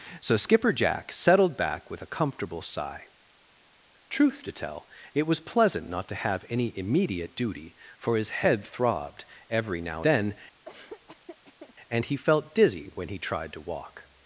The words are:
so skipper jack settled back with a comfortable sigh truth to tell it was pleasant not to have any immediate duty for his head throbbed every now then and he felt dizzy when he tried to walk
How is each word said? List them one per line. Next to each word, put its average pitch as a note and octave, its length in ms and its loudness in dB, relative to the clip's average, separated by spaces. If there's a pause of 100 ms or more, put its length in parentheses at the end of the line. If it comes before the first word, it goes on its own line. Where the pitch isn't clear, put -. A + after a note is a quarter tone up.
(180)
so - 180 4
skipper A3 360 4
jack F#2 380 0
settled F3+ 460 4
back D#2 320 -2
with F2 120 -8
a D#2+ 60 -12
comfortable F#2 540 -4
sigh - 460 -8 (1000)
truth - 340 2
to - 80 -8
tell - 380 -8 (240)
it D3+ 120 2
was D#3+ 140 2
pleasant F#3+ 480 2
not F2+ 220 -6
to G2+ 60 -4
have G2 340 -2
any A#2 280 -2
immediate G2 600 -2
duty E2+ 400 -4 (220)
for A#2 200 0
his A2 120 0
head B2 360 2
throbbed F#2 600 -2 (240)
every A2 320 -2
now E2 220 -6
then G#2+ 340 2 (1600)
and A#2 140 -2
he C#3+ 100 -4
felt D#3 400 2
dizzy B2+ 400 4
when F2+ 140 -6
he G2 100 -8
tried D#2+ 340 -4
to D#2+ 80 -12
walk - 460 -10 (180)